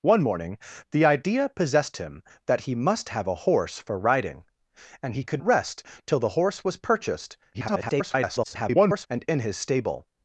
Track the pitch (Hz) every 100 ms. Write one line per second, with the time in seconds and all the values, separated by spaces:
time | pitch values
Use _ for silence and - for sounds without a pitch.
0 | 160 220 127 90 85 101 - - - 151
1 | 156 147 185 247 277 - 160 147 143 -
2 | 80 71 _ - - 123 - 120 143 220
3 | - 110 175 87 - 147 82 - - 98
4 | 110 131 92 67 - _ _ _ - -
5 | 131 117 131 143 175 196 - - - -
6 | - 139 110 - 185 - 190 - - 131
7 | - 85 - - _ 104 - 190 120 143
8 | 147 135 120 - 110 - 107 151 202 202
9 | - 120 - 156 113 95 - 131 101 65
10 | - _